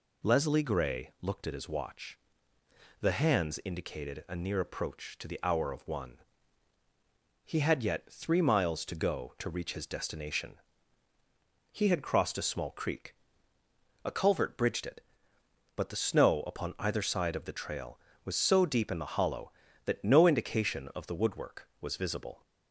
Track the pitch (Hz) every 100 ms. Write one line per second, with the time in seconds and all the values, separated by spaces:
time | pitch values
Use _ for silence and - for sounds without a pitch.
0 | _ _ - 127 156 151 147 95 73 64
1 | - _ 90 98 82 69 - 76 60 -
2 | - - _ _ _ _ _ _ - _
3 | 101 92 160 120 80 - 95 87 - 78
4 | 71 69 - 90 92 101 87 - 80 -
5 | - - 80 85 87 85 73 67 - 73
6 | 64 60 _ _ _ _ _ _ _ _
7 | _ _ _ _ - 160 143 151 107 80
8 | - - - 170 156 104 87 80 - 85
9 | 87 71 62 - 92 85 85 - - 80
10 | - 80 76 - 55 50 _ _ _ _
11 | _ _ _ _ _ _ _ - 208 170
12 | - 107 90 - - - 73 - - 73
13 | - _ _ _ _ _ _ _ _ _
14 | - - 196 190 104 - 120 - - -
15 | _ _ _ _ _ _ _ - 98 -
16 | - 156 117 78 - - 87 - 107 110
17 | - 101 87 80 82 - - 76 62 60
18 | _ _ - - - 190 175 127 107 85
19 | 73 - 90 64 55 _ _ _ - -
20 | 101 139 175 127 - 113 107 73 67 -
21 | - 87 107 87 65 - - _ 73 -
22 | 90 78 - - _ _ _